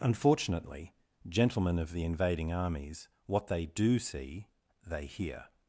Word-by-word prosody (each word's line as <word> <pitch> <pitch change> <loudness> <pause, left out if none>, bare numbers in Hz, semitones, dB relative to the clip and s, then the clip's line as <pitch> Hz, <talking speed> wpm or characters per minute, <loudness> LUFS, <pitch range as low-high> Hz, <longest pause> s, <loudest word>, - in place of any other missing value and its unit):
Unfortunately, 120 - +2 0.3
Gentlemen 95 -3 +3
of 80 -1 -3
the 85 -1 -3
Invading 85 0 0
Armies, 80 -3 -4 0.2
what 105 +1 0
they 85 -1 -1
do 110 +9 +3
see, 90 - -7 0.4
they 80 -4 -6
hear. 70 - -7
85 Hz, 125 wpm, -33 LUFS, 80-105 Hz, 0.4 s, Gentlemen